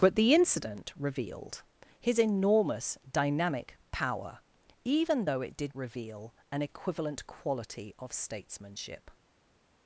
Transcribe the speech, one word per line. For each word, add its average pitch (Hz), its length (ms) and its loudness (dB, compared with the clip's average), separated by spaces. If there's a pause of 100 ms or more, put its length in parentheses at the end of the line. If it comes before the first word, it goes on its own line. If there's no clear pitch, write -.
But 190 140 6
the 220 180 8
incident 262 640 2
revealed 139 640 -6 (400)
his 233 160 2
enormous 202 800 2 (160)
dynamic 147 640 0 (140)
power 110 480 -4 (440)
even 285 440 2
though 135 160 2
it - 160 -6
did 143 180 -4
reveal 113 580 -8 (200)
an 143 100 -2
equivalent 151 640 -4
quality 117 720 -6
of 127 140 -10
statesmanship. - 1000 -10 (760)